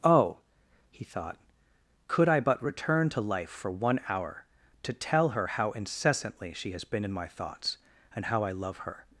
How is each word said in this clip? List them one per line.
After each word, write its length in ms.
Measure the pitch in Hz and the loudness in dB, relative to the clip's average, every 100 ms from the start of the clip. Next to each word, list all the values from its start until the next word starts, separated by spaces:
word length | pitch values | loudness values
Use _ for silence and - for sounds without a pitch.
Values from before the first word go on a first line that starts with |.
"Oh," 360 | 165 165 92 - _ _ _ _ _ | 8 8 6 0 _ _ _ _ _
he 160 | - | -16
thought, 320 | 117 - 82 - _ _ _ _ _ _ - | -8 -8 -8 -12 _ _ _ _ _ _ -4
"could 200 | - 165 | 2 4
I 120 | 156 | 4
but 220 | 131 127 | 4 2
return 460 | - - - 160 160 | 0 -4 0 2 2
to 100 | - | 0
life 300 | 104 95 85 | 0 -2 -4
for 180 | - 98 | -8 -6
one 300 | 92 117 127 - | 0 0 0 0
hour, 380 | 95 82 - - _ _ _ | -4 -4 -10 -20 _ _ _
to 120 | - | -10
tell 360 | 127 - 156 160 | -8 0 2 2
her 160 | 104 | 0
how 280 | 92 - 107 | -2 -2 -2
incessantly 800 | 113 98 - 156 139 107 - 90 | -2 -8 0 0 0 -4 -10 -12
she 180 | - 104 | -8 -8
has 120 | 90 | -8
been 220 | - 110 | -4 -4
in 80 | 101 | -2
my 140 | 95 85 | -4 -8
thoughts, 500 | - 85 - - - _ _ _ | -8 -10 -6 -8 -8 _ _ _
and 100 | - | -6
how 160 | 101 113 | -2 0
I 100 | 101 | 0
love 280 | 92 95 92 | -2 -6 -6
her! 260 | - - - _ | -10 -10 -18 _